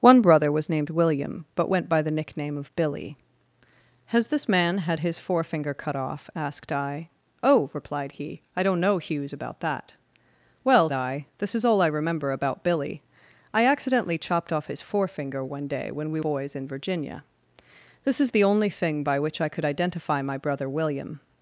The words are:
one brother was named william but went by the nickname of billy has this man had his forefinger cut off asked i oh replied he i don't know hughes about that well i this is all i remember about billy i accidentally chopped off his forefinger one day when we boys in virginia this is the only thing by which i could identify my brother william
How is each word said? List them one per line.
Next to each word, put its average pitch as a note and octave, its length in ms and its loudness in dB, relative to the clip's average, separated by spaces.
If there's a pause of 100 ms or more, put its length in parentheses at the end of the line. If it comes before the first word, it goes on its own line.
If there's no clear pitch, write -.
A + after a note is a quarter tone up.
one B3 200 10
brother D#3+ 300 6
was D#3 160 0
named D#3 220 -2
william D#3+ 560 0 (100)
but - 140 -2
went F3+ 180 0
by D#3+ 140 2
the D3+ 100 -2
nickname D3+ 460 -4
of C#3+ 180 -12
billy D3 440 -4 (880)
has A#3 200 2
this D4 220 -2
man F3+ 300 2
had D#3+ 220 0
his E3+ 180 -2
forefinger D#3+ 560 -2
cut C#3+ 200 -6
off C#3 400 -6
asked D3 360 -8
i C#3+ 380 -4 (340)
oh A#3 280 4
replied C#3+ 420 -8
he - 280 -10 (140)
i F#3 80 -2
don't F#3 160 2
know F#3+ 180 2
hughes C#3+ 340 -4
about C3 280 -8
that D3+ 340 -6 (720)
well G#3 280 6
i C3+ 320 -2 (140)
this G3+ 180 -4
is A3 80 0
all A3+ 160 4
i F3 60 6
remember D3+ 460 0
about C3+ 320 -4
billy D#3 380 -2 (520)
i A3+ 120 4
accidentally B3 520 2
chopped - 340 -2
off D#3 140 -2
his - 160 -8
forefinger C#3 640 -2
one C#3+ 200 -6
day C#3 260 -4
when D3+ 200 -4
we D#3+ 80 -2
boys C#3+ 360 -4
in C3+ 120 -6
virginia C#3+ 560 -6 (840)
this C4+ 160 0
is B3+ 100 2
the G3+ 140 4
only G#3 240 4
thing D3+ 340 -2
by C#3+ 160 0
which D#3 220 -4
i D#3 80 0
could D3+ 160 -4
identify D#3 560 -2
my C3+ 160 -4
brother C#3 320 -4
william D3 520 -4 (220)